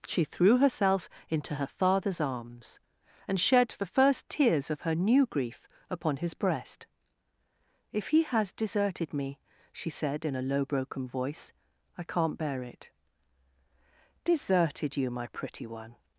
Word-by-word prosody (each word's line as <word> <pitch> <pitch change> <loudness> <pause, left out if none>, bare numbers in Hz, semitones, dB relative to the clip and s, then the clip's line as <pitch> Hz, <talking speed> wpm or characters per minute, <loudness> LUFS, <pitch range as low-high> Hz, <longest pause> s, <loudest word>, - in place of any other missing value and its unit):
She 170 - +2
threw 190 +9 +5
herself 200 -8 +3 0.2
into 150 -1 -1
her 140 -1 -2
father's 190 +1 +1
arms, 120 -5 -5 0.5
and 190 -1 0
shed 245 +4 +5
the 200 - -2
first 265 +8 +3
tears 165 - +2
of 150 - -3
her 165 -1 0
new 235 +10 +5
grief 130 - -5 0.2
upon 165 -6 -2
his 170 +2 -3
breast." - - -3 1.0
If 210 - -3
he 315 +1 +5
has 220 -9 0
deserted 200 -7 -1
me," 140 -1 -4 0.3
she 165 - -5
said 150 0 -2
in 140 -4 -1
a 130 - -3
low 140 +1 0
broken 135 -2 -3
voice," 130 +4 -4 0.4
I 175 - -6
can't 165 -2 -1
bear 140 -6 -3
it."" 120 - -13 1.3
Deserted 180 - +1
you, 130 -2 0
my 120 0 -5
pretty 135 -3 -7
one 115 +1 -11
160 Hz, 150 wpm, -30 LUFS, 135-195 Hz, 1.3 s, threw